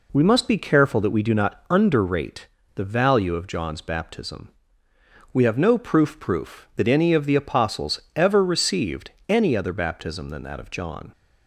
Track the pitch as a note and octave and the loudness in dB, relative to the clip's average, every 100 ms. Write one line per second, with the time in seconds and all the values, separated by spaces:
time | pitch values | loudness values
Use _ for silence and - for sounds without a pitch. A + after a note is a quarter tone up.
0 | _ C#3 F3 A#3+ - G#3 - D3 C#3 A#2 | _ 2 4 2 2 -4 2 4 4 2
1 | G2+ A2+ G#2+ G#2+ G2+ - _ F#3 G#3+ C3 | 0 0 2 2 0 -4 _ 2 4 4
2 | F#2 F2+ A#1+ - - _ _ - G2 A#2 | 2 -2 -4 -12 -20 _ _ -8 -4 0
3 | C3+ B2+ F2+ E2+ F#2 F2+ E2 D#2 - D#2+ | 2 2 2 -4 -4 -6 -6 -8 -6 -6
4 | D#2+ - - - - _ _ _ _ _ | -8 -14 -12 -14 -16 _ _ _ _ _
5 | _ - - B2+ A#2+ A2+ F#3+ A#3+ - D#3+ | _ -20 -4 2 2 4 2 2 2 2
6 | D3+ - - E2 - - - - G#2+ C#3+ | 2 -2 -4 -4 -4 -16 -12 -2 2 2
7 | E3+ D#3+ C#3+ C#3 - C3 G#2+ - D2 - | 2 0 2 -2 0 0 0 -2 -8 -8
8 | _ - F#3 G#3 F#3 E3 - F#3 G2+ C2+ | _ 0 2 2 2 0 -2 -2 -4 -6
9 | - _ - A3 G3+ G#2+ F2+ F2 E2 - | -12 _ -2 0 2 0 -2 -4 -4 -4
10 | E2+ D#2+ C#2 D2 C2 C2 C2 - E2+ - | -8 -8 -10 -10 -10 -12 -10 -8 -8 -10
11 | - - _ _ | -14 -20 _ _